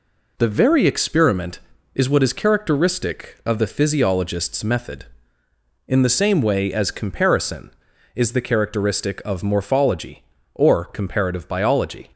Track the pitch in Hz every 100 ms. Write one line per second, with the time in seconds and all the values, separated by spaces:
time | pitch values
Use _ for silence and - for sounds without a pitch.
0 | _ _ _ _ 117 104 240 320 170 -
1 | - 160 156 95 87 - - _ _ -
2 | 131 143 131 - 214 214 208 143 175 -
3 | 87 80 - - - 110 110 - 147 151
4 | 107 92 90 87 - - 107 120 - -
5 | - - _ _ _ _ _ _ - 131
6 | 127 - 208 185 107 98 98 107 104 -
7 | 104 - 185 110 - 76 50 _ _ _
8 | _ - 117 123 - 113 104 110 101 95
9 | 98 98 - 92 98 101 - 139 139 90
10 | - 71 _ _ _ - 151 95 82 -
11 | 98 - 92 90 - 92 107 135 90 -
12 | -